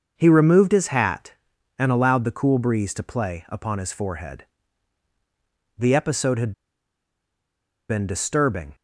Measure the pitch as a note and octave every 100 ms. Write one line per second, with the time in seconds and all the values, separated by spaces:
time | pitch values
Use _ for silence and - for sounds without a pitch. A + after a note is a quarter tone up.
0 | _ _ E3 D#3+ D#3 F3+ F#3+ G3+ E3+ C3+
1 | G2+ E2 - _ _ _ _ - C3 B2
2 | B2+ C3 A#2 - C#3 C3+ A#2+ A2+ G2+ -
3 | - B2+ G2 E2+ - G#2+ A2 G2+ F#2 -
4 | G2+ E2 D#2 C2+ _ _ _ _ _ _
5 | _ _ _ _ _ _ _ - B2 B2+
6 | - - C3+ B2 A#2 G2 _ _ _ _
7 | _ _ _ _ _ _ _ _ - G#2+
8 | G2 F#2+ - D3+ C#3+ F#2+ D2 -